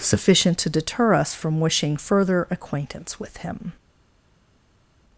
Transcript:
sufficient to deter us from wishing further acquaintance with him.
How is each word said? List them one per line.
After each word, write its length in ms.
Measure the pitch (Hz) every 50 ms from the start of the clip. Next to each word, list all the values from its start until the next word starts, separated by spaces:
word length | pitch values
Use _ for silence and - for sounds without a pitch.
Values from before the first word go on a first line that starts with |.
sufficient 560 | - - - 196 - - 185 - - 180 170 -
to 100 | - 165
deter 440 | 151 160 160 - - - 240 226 185
us 200 | 147 147 - -
from 260 | - - 156 156 160
wishing 380 | 160 160 - - - 147 151
further 520 | 147 - - 202 196 196 185 185 175 170 -
acquaintance 680 | 185 - - - - 143 143 - - 147 165 - - -
with 180 | 208 - - -
him. 340 | - 170 - - - 175 - _ _ _ _ _ _ _ _ _ _ _ _ _ _ _ _ _ _ _ _ _ _ _ _ _ _ _ _